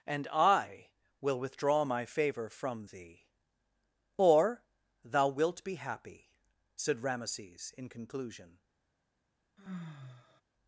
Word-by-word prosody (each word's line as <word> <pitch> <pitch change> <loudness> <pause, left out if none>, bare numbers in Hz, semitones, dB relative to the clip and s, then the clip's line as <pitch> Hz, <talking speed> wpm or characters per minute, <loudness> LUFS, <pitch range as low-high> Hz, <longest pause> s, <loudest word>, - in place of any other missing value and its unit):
"And 145 -1 -4
I 155 - +3 0.3
will 135 -2 -1
withdraw 145 +3 +1
my 120 -3 -2
favor 120 -3 -2
from 115 -2 -7
thee, 90 -3 -20 0.9
or 190 +5 +6 0.4
thou 140 +3 +3
wilt 160 +6 -1
be 190 -1 -6
happy," 120 - -11 0.4
said 145 -6 -2
Rameses, 115 -8 -6
in 130 -2 -13
conclusion. 110 -7 -12
130 Hz, 95 wpm, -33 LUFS, 110-150 Hz, 0.9 s, or